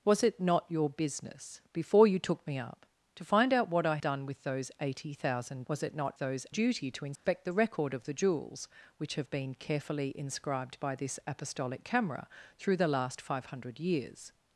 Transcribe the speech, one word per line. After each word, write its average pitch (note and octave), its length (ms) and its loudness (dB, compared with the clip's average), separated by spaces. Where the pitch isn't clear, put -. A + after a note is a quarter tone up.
Was G#3 200 4
it A#3 160 2
not F3 280 2
your D#3 220 0
business, - 720 -6
before G3+ 340 8
you F#3+ 100 4
took - 300 -2
me C#3+ 100 -4
up, A#2 300 -10
to - 100 -16
find A3+ 300 4
out B3 160 4
what E3+ 160 2
I D#3 140 4
done C#3 280 -2
with C#3 160 -8
those C3+ 260 -2
eighty C#3+ 340 -4
thousand? B2+ 540 -2
Was D#3 160 -2
it - 100 -6
not D3 240 -2
those C3 300 -4
duty A3 420 0
to - 140 -10
inspect C#3+ 400 -2
the F3+ 80 -4
record E3+ 400 0
of B2+ 100 -6
the D3+ 100 -6
jewels, D3 540 0
which - 180 -6
have D3 160 -4
been C3+ 240 -4
carefully C#3+ 600 -2
inscribed C3+ 640 -6
by C3+ 160 -2
this C3+ 280 -6
Apostolic C3 600 -6
Camera A3+ 420 -2
through G3 160 2
the F3 140 4
last C3 320 0
five C3 240 -4
hundred B2 340 -10
years? D#3 540 -4